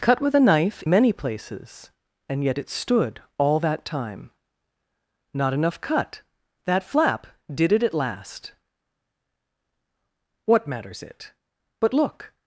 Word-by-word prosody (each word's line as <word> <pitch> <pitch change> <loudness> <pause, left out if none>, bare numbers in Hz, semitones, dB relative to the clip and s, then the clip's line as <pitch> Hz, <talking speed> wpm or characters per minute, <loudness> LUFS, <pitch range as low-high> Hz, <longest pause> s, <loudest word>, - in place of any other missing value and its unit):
Cut 245 +1 +5
with 285 0 0
a 285 - +7
knife 195 - +4
many 220 +7 +6
places. 125 - -10 0.4
And 140 +1 -3
yet 135 0 0
it 140 - -6
stood 245 -2 0 0.2
all 145 +2 +3
that 155 -1 -2
time. 120 -10 -7 1.0
Not 135 -1 0
enough 165 +4 -1
cut. 310 +2 -3 0.4
That 185 +1 +1
flap 310 +8 +1 0.3
did 165 +6 +2
it 220 +2 +4
at 235 - +1
last. 120 - -6 1.9
What 225 0 +4
matters - - -9
it? - - -16 0.5
But 225 +2 +2
look! 295 +2 -1
165 Hz, 130 wpm, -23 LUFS, 140-235 Hz, 1.9 s, a